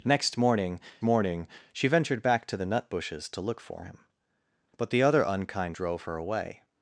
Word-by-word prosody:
Next 145 +1 +3
morning 105 -8 +2 0.2
morning 95 -8 +2 0.3
she 135 - +2
ventured 145 -6 +3
back 120 -2 +3
to 105 - -4
the 95 - -4
nut 115 +5 -1
bushes - - -6
to - - -8
look - - -4
for - - -13
him; - - -19 0.7
but 120 -1 -4
the 125 +1 +5
other 145 +3 +6
unkind 95 -3 -3
drove 85 0 -4
her 85 -1 -7
away. 80 - -5
110 Hz, 185 wpm, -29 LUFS, 90-125 Hz, 0.7 s, other